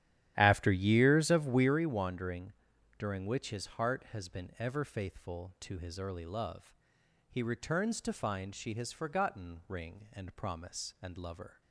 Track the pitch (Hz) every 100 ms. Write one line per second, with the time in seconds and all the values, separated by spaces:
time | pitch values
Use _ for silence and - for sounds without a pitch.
0 | _ _ _ - 104 101 - 92 101 113
1 | 131 151 151 170 147 123 131 151 165 107
2 | 92 90 92 87 95 - _ _ _ _
3 | 104 98 95 131 - 101 - - 117 131
4 | - 110 92 95 90 - 120 143 139 117
5 | 98 - - 87 90 - - 95 85 87
6 | 98 90 82 107 98 87 - _ _ _
7 | _ _ _ 127 117 117 - 165 220 220
8 | - - 107 95 95 98 120 110 120 -
9 | 160 180 196 101 87 85 - 92 82 98
10 | 107 101 92 - 101 82 87 - - _
11 | 92 87 87 82 92 _ _